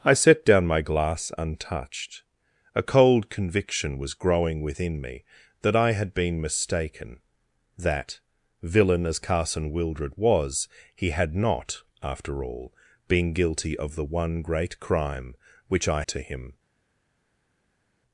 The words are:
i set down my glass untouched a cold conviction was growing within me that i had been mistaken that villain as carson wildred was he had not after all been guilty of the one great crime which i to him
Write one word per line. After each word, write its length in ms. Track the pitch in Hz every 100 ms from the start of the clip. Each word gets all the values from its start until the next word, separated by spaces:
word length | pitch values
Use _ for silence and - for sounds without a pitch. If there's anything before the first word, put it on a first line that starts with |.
i 120 | 139
set 300 | 135 160 156
down 200 | - 98
my 160 | 87 80
glass 500 | 78 78 76 82 - -
untouched 840 | 80 80 - 80 - - - - _ _ _ _ _
a 80 | -
cold 480 | - 135 127 123 107
conviction 720 | - 92 101 - - 76 67
was 160 | 69
growing 460 | - 92 85 82 78
within 380 | 76 71 87 78
me 260 | 64 62 _ - _ _
that 140 | 107
i 160 | 110 117
had 240 | 104 101
been 260 | 92 87 82
mistaken 800 | 78 - - 87 80 - 57 60 _ _ _ _ _ -
that 420 | 87 73 - - _ _ _ _
villain 420 | 85 104 95 87
as 140 | 85 80
carson 500 | - 87 82 - 76
wildred 440 | 82 82 76 71
was 520 | 80 113 92 69 67 - - -
he 160 | _ 90
had 240 | 78 85
not 480 | 87 113 65 - - _ _
after 420 | 71 65 - 69
all 300 | 64 60 64 _ _ _ _
been 240 | 90 87
guilty 440 | 80 85 78 82 76
of 180 | 76
the 100 | 80
one 360 | 73 85 85 82
great 380 | 80 80 90 -
crime 560 | - 87 73 67 64 60 _ _ _
which 200 | 92 -
i 140 | 76 73
to 140 | 69
him 340 | 67 67 62 - _ _ _ _ _ _ _ _ _ _ _ _ _ _ _